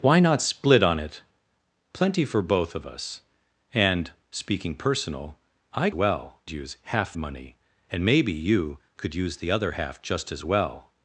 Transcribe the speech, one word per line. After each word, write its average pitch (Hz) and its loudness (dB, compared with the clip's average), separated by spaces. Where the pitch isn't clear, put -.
Why 151 8
not 160 6
split 135 4
on 85 4
it? 76 -10
Plenty 185 0
for 117 0
both 87 0
of 67 -10
us; - -14
and, 92 0
speaking 92 -6
personal, 76 -6
I 185 -2
well 87 -2
use 71 -10
half 110 -4
money, 67 -10
and 90 -2
maybe 127 4
you 80 0
could 78 -6
use 90 -4
the 85 -6
other 95 -2
half 71 -8
just - -4
as 76 -10
well!" 85 -2